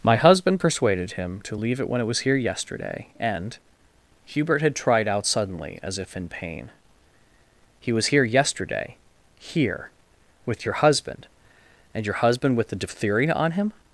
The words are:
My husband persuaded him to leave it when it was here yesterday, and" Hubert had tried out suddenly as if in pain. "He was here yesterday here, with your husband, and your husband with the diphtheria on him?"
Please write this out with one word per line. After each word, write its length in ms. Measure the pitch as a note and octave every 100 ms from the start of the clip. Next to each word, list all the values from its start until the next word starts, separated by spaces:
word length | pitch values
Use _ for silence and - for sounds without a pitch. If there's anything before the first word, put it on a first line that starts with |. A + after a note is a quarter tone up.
My 120 | A2+
husband 440 | A2+ D#3+ F#3 F#3 F#3+
persuaded 520 | E3 - A#2 F#2+ F2+
him 300 | - F2+ G2
to 120 | -
leave 280 | G#2 A2+ B2+
it 80 | -
when 120 | B2
it 60 | A2+
was 140 | A#2
here 160 | C3+ C#3
yesterday, 720 | A2 - - - G1+ G1+ - -
and" 380 | A2+ F#2 G2+ - _ _ _ _ _ _ -
Hubert 340 | D3 D#3 D3
had 140 | D#3
tried 340 | B2+ - A2+ G#2
out 180 | G2+
suddenly 540 | - A2+ G2 F2 D2 -
as 140 | E2 F#2+
if 180 | F#2
in 140 | G2 F2
pain. 420 | - F2 D#2+ - - _ _ _ _ _ _ _ _ _ _
"He 140 | -
was 140 | A2+ -
here 160 | C#3+
yesterday 760 | A#2+ B2 C#3+ - G#2 G#2+ - - _ _ _ _
here, 500 | - E3+ A#2 E2 - _ _ _ _ _
with 200 | - A2
your 100 | -
husband, 520 | - D3+ C#3 - - - _ _ _ _ _ _
and 120 | A2+
your 100 | G#2
husband 420 | - A#2+ B2 C#3 A#2
with 120 | A2
the 60 |
diphtheria 560 | G2+ G2 - G#2 G#2 D3+
on 180 | - D#3+
him?" 200 | E3+ G#3 - _